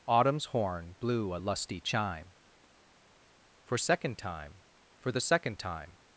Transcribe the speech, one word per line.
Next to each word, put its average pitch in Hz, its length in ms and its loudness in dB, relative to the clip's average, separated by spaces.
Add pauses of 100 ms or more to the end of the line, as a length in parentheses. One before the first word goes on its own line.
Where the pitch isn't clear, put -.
Autumn's 127 380 6
horn 90 540 -2
blew 113 360 0
a - 20 -4
lusty 92 440 -4
chime; 95 520 -2 (1300)
For 123 120 -2
second 160 400 0
time, 80 440 -10 (380)
for 127 120 -2
the 127 100 -2
second 143 380 2
time! 85 380 -8 (200)